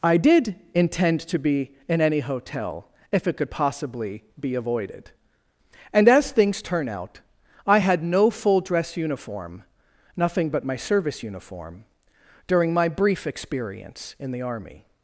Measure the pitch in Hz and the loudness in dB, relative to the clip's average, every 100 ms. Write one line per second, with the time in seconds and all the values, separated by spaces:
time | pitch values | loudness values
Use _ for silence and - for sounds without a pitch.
0 | 170 170 269 339 226 180 - 175 175 170 | 4 4 6 6 4 -8 -4 2 2 2
1 | 175 165 - 165 147 143 131 _ - 165 | 0 0 -2 -2 0 0 -2 _ -4 2
2 | 156 151 127 131 - 131 101 80 - _ | 2 0 -2 -6 -6 -6 -6 -8 -14 _
3 | _ 196 185 - - - 143 - 139 120 | _ 0 0 -2 -6 0 -2 -2 -8 -6
4 | 107 107 _ - 135 123 117 117 98 - | -6 -8 _ -8 -4 -4 -2 -4 -4 -12
5 | - _ _ _ _ _ _ - - 214 | -20 _ _ _ _ _ _ -20 0 6
6 | 214 262 285 - 202 196 - 175 131 98 | 8 6 4 2 2 0 -4 -4 -4 -8
7 | 92 - _ _ _ - - 208 190 180 | -10 -14 _ _ _ -10 2 4 4 0
8 | 170 180 220 220 208 190 185 175 165 175 | 2 2 2 2 2 2 2 -2 -2 -6
9 | 160 139 - 101 85 90 - _ _ _ | -4 -6 -8 -10 -10 -14 -18 _ _ _
10 | _ - 170 - 160 139 135 131 - 202 | _ -2 0 0 0 -2 -4 -8 0 0
11 | 156 - 110 92 - 90 80 87 110 _ | 0 -6 -10 -10 -12 -14 -12 -16 -20 _
12 | _ _ _ - - 180 170 170 170 151 | _ _ _ -20 0 2 2 2 0 2
13 | 202 190 156 - - 135 110 98 98 - | 0 0 -4 -8 -6 -6 -4 -8 -14 -16
14 | - - 135 123 123 117 85 85 _ _ | -18 -10 -8 -6 -6 -8 -10 -18 _ _